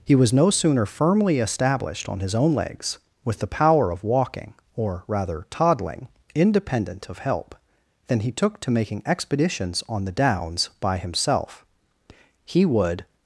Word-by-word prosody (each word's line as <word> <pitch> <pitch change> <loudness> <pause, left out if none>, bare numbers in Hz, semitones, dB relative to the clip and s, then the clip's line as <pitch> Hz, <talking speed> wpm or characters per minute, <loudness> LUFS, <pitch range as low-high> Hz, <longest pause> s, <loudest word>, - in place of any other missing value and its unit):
He 145 - +6
was 130 -3 +5
no 150 +8 +6
sooner 155 - +3
firmly 170 - +2
established 125 -1 -1
on 100 - -6
his 95 +2 -3
own 150 +6 +3
legs, - - -4 0.3
with 115 - -4
the 105 - -3
power 155 - +4
of 85 +1 -8
walking, 115 -2 -1 0.2
or 95 -6 -4
rather 95 -4 -4
toddling, 160 -6 0 0.3
independent 160 - +1
of - - -12
help, - - -4 0.5
than 120 -4 +1
he 125 +4 -2
took 205 +6 -1
to 130 - -4
making 110 -3 -1
expeditions 145 - -1
on 110 -4 -4
the 95 - -5
downs 90 -7 0
by 95 -2 0
himself. 90 -4 -2 0.8
He 180 +3 +3
would 100 - 0
115 Hz, 155 wpm, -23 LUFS, 100-155 Hz, 0.8 s, He